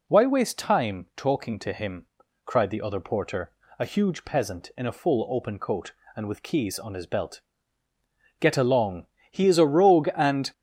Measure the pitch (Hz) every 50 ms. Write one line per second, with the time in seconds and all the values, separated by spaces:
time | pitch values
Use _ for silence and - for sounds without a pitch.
0 | _ _ 151 202 240 269 269 269 233 - - - - - 214 170 123 107 101 90
1 | 92 _ _ - - 135 139 - - 123 110 101 - 104 95 - 107 98 92 87
2 | - _ _ _ _ _ _ _ _ - - 123 104 92 107 104 101 107 98 95
3 | - - 120 104 90 - - 95 87 _ _ _ _ _ - - 120 - - 202
4 | 208 190 156 - _ - - 139 113 92 92 87 - - - - 127 120 110 -
5 | - 175 147 110 104 - 127 120 - 117 104 95 - - 110 90 - - _ _
6 | _ - - 110 107 104 104 - - - - 156 113 95 - - - 110 98 92
7 | 87 _ - 104 85 - - - _ _ _ _ _ _ _ _ _ _ _ _
8 | _ _ _ _ _ _ _ _ - 156 - 143 127 123 131 127 110 101 87 82
9 | - _ _ _ _ _ _ - 185 196 175 165 165 143 143 170 196 196 180 165
10 | 147 - - 175 147 143 139 135 131 - _ _